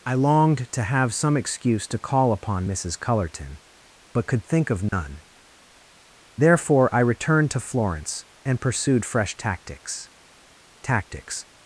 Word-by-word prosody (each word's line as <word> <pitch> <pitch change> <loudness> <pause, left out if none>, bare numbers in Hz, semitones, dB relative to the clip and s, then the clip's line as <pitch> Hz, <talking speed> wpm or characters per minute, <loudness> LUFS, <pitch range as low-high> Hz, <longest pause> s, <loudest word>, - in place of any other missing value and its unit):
I 130 0 -2
longed 145 -1 +3
to 125 - -2
have 130 0 +1
some 150 -1 +2
excuse 115 -4 -1
to 115 - -4
call 130 +1 +2
upon 100 -2 -3
Missus 90 -3 -4
Cullerton, 80 - -3 0.6
but 120 - -1
could 125 -5 -1
think 160 -3 +1
of 105 -6 -2
none. 80 -8 -4 1.1
Therefore 145 -4 +5
I 120 - +4
returned 150 +6 +3
to 130 - -1
Florence 105 - -4 0.2
and 130 -3 -1
pursued 130 -2 +1
fresh - - -1
tactics - - -7 0.7
tactics. - - -4
120 Hz, 135 wpm, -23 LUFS, 100-135 Hz, 1.1 s, Therefore